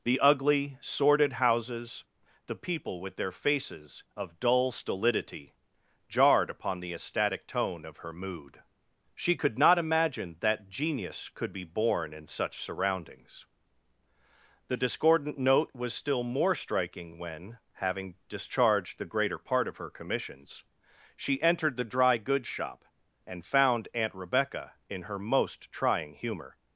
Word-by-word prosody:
The 125 +2 +2
ugly, 140 -1 +4
sordid 145 0 +4
houses, 120 -1 0 0.4
the - - -4
people 160 - -5
with 95 0 -8
their 95 - -2
faces 90 - -2
of 90 -5 -8
dull 125 +1 +3
stolidity, 110 - -1 0.6
jarred - - +6
upon 95 -2 -4
the 90 -1 -6
ecstatic 85 - -1
tone 85 -3 -2
of 80 -2 -12
her 85 - -9
mood. 85 -5 -9 0.5
She 175 - +1
could 140 -7 -1
not 175 +5 +8
imagine 160 - 0
that 110 -1 0
genius 135 - -3
could - - -6
be 95 - -6
born 85 -3 -1
in 75 0 -12
such - - -4
surroundings. 95 -5 -4 1.2
The 125 - 0
discordant 150 +4 +3
note 135 +3 +4
was 125 -1 -3
still 140 -4 0
more 135 +10 +2
striking 85 - -4
when, 85 +7 -9
having 95 -1 -3
discharged - - +1
the - - -5
greater - - 0
part - - 0
of - - -8
her - - -9
commissions, 70 +1 -7 0.5
she 135 0 -1
entered 165 -5 +3
the 125 - 0
dry 125 +1 +4
goods 135 +2 -1
shop, - - -6 0.4
and 90 -2 -9
found 130 -2 +4
Aunt 110 -3 -1
Rebecca 95 -2 -1 0.2
in 95 -3 -6
her 100 0 -6
most 110 +7 0
trying 75 -1 0
humor. 105 - -7
115 Hz, 140 wpm, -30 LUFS, 90-135 Hz, 1.2 s, not